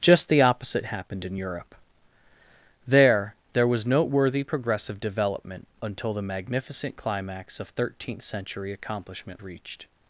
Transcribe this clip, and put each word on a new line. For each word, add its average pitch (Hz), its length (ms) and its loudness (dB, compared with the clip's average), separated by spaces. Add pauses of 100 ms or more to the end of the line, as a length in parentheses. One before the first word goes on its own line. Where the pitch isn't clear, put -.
Just - 280 6
the 147 120 6
opposite 123 440 2
happened 95 380 -8
in 92 140 -6
Europe. 90 400 -8 (1120)
There, 123 460 6 (200)
there 120 140 4
was 117 180 0
noteworthy 139 580 2
progressive 113 560 -4
development 101 680 -4 (140)
until 107 320 -4
the 101 80 -4
magnificent 101 720 -6
climax 95 640 -6
of 98 80 -8
thirteenth - 540 -6
century 98 500 -8
accomplishment 95 680 -10
reached. - 460 -16 (220)